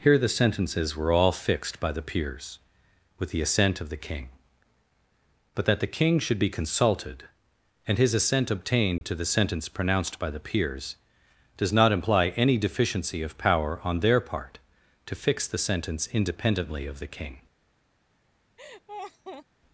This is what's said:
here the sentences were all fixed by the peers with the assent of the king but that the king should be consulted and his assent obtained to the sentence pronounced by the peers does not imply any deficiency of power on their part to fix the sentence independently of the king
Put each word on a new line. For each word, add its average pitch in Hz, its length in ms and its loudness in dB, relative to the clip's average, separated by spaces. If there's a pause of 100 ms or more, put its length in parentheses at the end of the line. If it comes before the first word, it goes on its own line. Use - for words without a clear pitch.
here 147 160 8
the 123 120 2
sentences 87 680 0
were 78 140 0
all 87 200 8
fixed - 480 -4
by 80 120 -2
the 78 100 -6
peers 73 560 -6 (640)
with 90 100 -4
the 80 120 -2
assent 95 380 2
of 78 100 -10
the 73 140 -10
king 67 260 -10 (1200)
but - 120 -4
that 104 140 2
the - 140 -4
king 165 240 4
should 113 220 -2
be 98 100 2
consulted 92 760 -2 (640)
and 104 120 0
his 120 160 4
assent 127 340 0
obtained 98 560 0
to 92 100 -4
the 82 100 -6
sentence 92 440 0
pronounced 95 480 0
by 80 140 -4
the 73 80 -10
peers 71 560 -4 (600)
does 95 160 0
not 110 200 8
imply 92 380 2
any 120 280 2
deficiency 98 640 -2
of 78 160 -6
power 82 460 2
on 87 160 -2
their 113 200 4
part - 380 -8 (480)
to - 80 -10
fix - 340 -2
the 110 120 -6
sentence 85 520 -4
independently 87 760 -2
of 69 100 -10
the 71 100 -10
king - 340 -14 (2250)